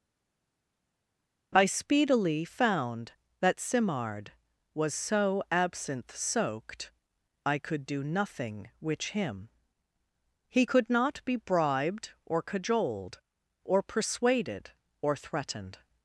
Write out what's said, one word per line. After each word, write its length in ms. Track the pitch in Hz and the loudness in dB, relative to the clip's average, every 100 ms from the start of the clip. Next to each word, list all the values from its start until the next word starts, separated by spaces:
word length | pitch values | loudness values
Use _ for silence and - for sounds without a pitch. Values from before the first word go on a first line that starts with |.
| _ _ _ _ _ _ _ _ _ _ _ _ _ _ _ 185 | _ _ _ _ _ _ _ _ _ _ _ _ _ _ _ 4
I 100 | 196 | 4
speedily 800 | - - 285 294 254 180 151 | 0 2 2 4 4 2 0
found 680 | 165 - 240 180 123 117 117 _ _ _ | -4 0 2 2 -2 -6 -10 _ _ _
that 200 | 185 - | 0 0
Simard 720 | - 247 214 139 113 104 104 _ _ _ _ | -2 0 2 0 -2 -6 -12 _ _ _ _
was 180 | 151 156 | -2 -2
so 520 | - - 214 202 196 - | -2 -2 2 2 0 0
absinthe 640 | 175 180 - - 131 - - | 2 2 -2 -8 -8 -8 -8
soaked 760 | - 240 156 110 - - - _ _ _ _ _ 139 | -4 -2 -2 -4 -12 -16 -16 _ _ _ _ _ -2
I 140 | 143 | -2
could 260 | - 151 135 | -2 -6 -4
do 160 | 143 | -4
nothing 720 | 143 185 202 - 120 107 117 _ | -2 -2 -2 -4 -8 -8 -14 _
which 320 | 160 151 - | -6 -4 -4
him. 380 | 208 175 95 107 _ _ _ _ _ _ _ _ _ _ | -4 -4 -6 -12 _ _ _ _ _ _ _ _ _ _
He 160 | 254 | 2
could 260 | 247 254 247 | 4 2 4
not 320 | 240 262 - | 2 2 -2
be 100 | - | -4
bribed 760 | 247 - 180 151 135 151 208 - - | -4 2 2 4 2 0 -4 -12 -20
or 160 | - 165 | -2 -2
cajoled 760 | - 196 180 233 160 104 90 - _ _ _ _ | 0 -4 0 0 0 -2 -8 -14 _ _ _ _
or 180 | - 190 | 2 2
persuaded 880 | - 226 - - 240 254 147 98 - _ _ _ | 2 -4 -2 0 2 2 -2 -8 -12 _ _ _
or 160 | 147 143 | 0 0
threatened. 600 | - 151 131 110 95 - _ _ | -2 -6 -4 -8 -10 -14 _ _